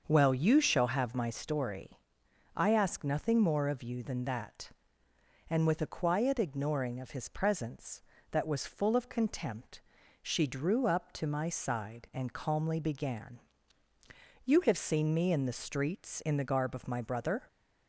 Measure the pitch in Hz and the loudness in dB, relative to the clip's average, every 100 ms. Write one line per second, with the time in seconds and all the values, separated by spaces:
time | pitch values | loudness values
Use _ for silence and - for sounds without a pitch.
0 | - 151 139 131 175 294 - 139 123 135 | 4 6 6 4 4 6 6 4 4 2
1 | 123 123 117 - - 151 123 95 - - | 0 -2 -4 -6 -4 -2 -2 -4 -10 -20
2 | _ _ _ _ _ - 185 220 190 - | _ _ _ _ _ -2 2 4 2 -2
3 | 143 143 - 233 190 151 143 135 120 123 | -2 -2 2 4 4 2 0 -2 -6 -6
4 | 117 123 127 123 104 - - - _ _ | -4 -4 -2 -4 -6 -14 -20 -20 _ _
5 | _ _ _ _ - 160 160 156 147 - | _ _ _ _ -2 2 2 0 -4 -2
6 | 175 185 254 269 170 135 143 147 127 123 | 0 2 2 0 -2 -2 0 0 -2 -6
7 | 127 131 - - 202 202 117 - - - | -8 -10 -10 -2 0 0 -4 -10 -16 -18
8 | - - _ 151 151 143 - - 208 240 | -20 -20 _ -2 0 -4 -4 -2 2 2
9 | - - 220 - 127 110 - - _ _ | 0 -2 -2 -2 -6 -8 -14 -20 _ _
10 | - _ - - 147 131 156 240 233 175 | -20 _ -6 0 0 0 0 2 2 0
11 | - - 151 147 165 - - 117 104 117 | -2 -6 -2 -2 -2 -4 -4 -4 -4 -12
12 | - - 127 - - 151 160 160 151 143 | -10 -6 -6 -4 -2 0 0 0 -2 -2
13 | 139 113 - 120 _ _ _ _ _ _ | -4 -4 -8 -18 _ _ _ _ _ _
14 | _ - - - - 311 359 185 - 156 | _ -20 -20 -10 4 4 6 0 0 0
15 | 156 160 180 156 131 120 - 143 143 190 | 2 2 2 0 -2 -6 -6 -2 -2 -4
16 | - - 160 147 131 135 127 127 - 123 | -10 -8 -2 -2 0 0 0 -6 -6 -6
17 | 113 123 151 214 - _ _ _ | -4 -4 -2 -4 -6 _ _ _